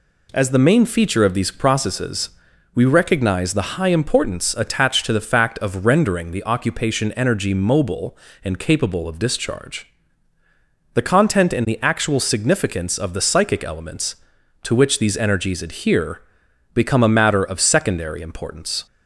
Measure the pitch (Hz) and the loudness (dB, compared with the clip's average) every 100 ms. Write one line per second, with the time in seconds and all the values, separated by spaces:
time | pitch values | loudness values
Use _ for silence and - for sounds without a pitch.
0 | _ _ _ 127 131 131 139 233 220 - | _ _ _ -2 2 4 6 6 4 2
1 | 220 113 101 92 92 - 135 135 98 - | 2 4 4 2 -2 0 2 2 -2 -4
2 | - - - _ _ _ _ - 127 160 | -8 -6 -8 _ _ _ _ 2 4 4
3 | 180 165 113 90 90 104 95 - 185 170 | 2 2 2 0 -2 -2 -4 -2 0 2
4 | 147 262 - 87 - - 107 - 131 - | 2 2 2 -4 -4 -4 -6 0 0 0
5 | - 110 - 120 113 - 107 95 104 151 | 0 -2 0 2 2 -2 -6 0 2 4
6 | 127 87 85 92 101 117 117 - 113 - | 2 -2 -4 -8 -4 -4 -4 -4 -4 -2
7 | 107 - 127 107 98 95 98 147 120 85 | -4 -2 -2 0 0 0 2 2 0 -4
8 | 120 - - - 98 92 - 156 110 87 | -8 -12 -20 -10 -8 -4 0 2 2 -2
9 | 82 80 110 - - - - - - _ | -6 -4 -4 -4 -8 -10 -14 -16 -16 _
10 | _ _ _ _ _ _ _ _ _ - | _ _ _ _ _ _ _ _ _ -4
11 | - 185 214 202 180 151 110 - 139 160 | 2 2 4 2 0 0 -2 -2 -2 -2
12 | - 139 - 113 113 190 120 - 87 - | -2 -2 0 -2 0 0 0 -4 -6 -6
13 | 98 92 - 170 208 - - 80 82 82 | -6 -2 0 0 0 -2 -4 -10 -12 -8
14 | - - _ _ _ _ - 117 139 - | -10 -10 _ _ _ _ 0 4 4 2
15 | 110 98 107 98 95 87 82 - - 143 | 0 0 0 0 -2 -6 -8 -6 0 0
16 | 78 - _ _ _ _ _ - 117 135 | -2 -10 _ _ _ _ _ -2 2 4
17 | 113 110 110 101 92 92 - 156 - 87 | 4 4 4 2 -2 -2 0 2 0 -4
18 | 80 82 82 - 85 78 80 - - _ | -6 -10 -12 -12 -12 -12 -10 -10 -12 _